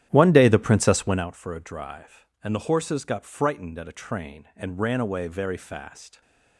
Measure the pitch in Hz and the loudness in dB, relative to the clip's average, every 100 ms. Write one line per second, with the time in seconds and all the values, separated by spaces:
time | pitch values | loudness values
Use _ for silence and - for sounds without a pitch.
0 | _ 139 180 151 123 104 - 104 - 95 | _ 6 8 8 8 4 4 2 4 0
1 | - 92 85 - 92 82 82 82 71 73 | -2 -4 -6 -12 -14 -14 -14 -14 -14 -16
2 | - _ _ _ 104 104 - 160 - 147 | -20 _ _ _ -6 -6 -2 -4 -2 -8
3 | - 107 - - 147 139 87 85 82 - | -6 -10 -10 -2 -2 -2 -12 -14 -16 -18
4 | - 107 76 76 - _ 98 90 113 127 | -10 -10 -10 -16 -20 _ -12 -4 -4 -2
5 | 110 92 87 87 95 90 - 73 71 - | -4 -6 -6 -8 -8 -8 -12 -16 -16 -20
6 | - _ _ _ _ | -20 _ _ _ _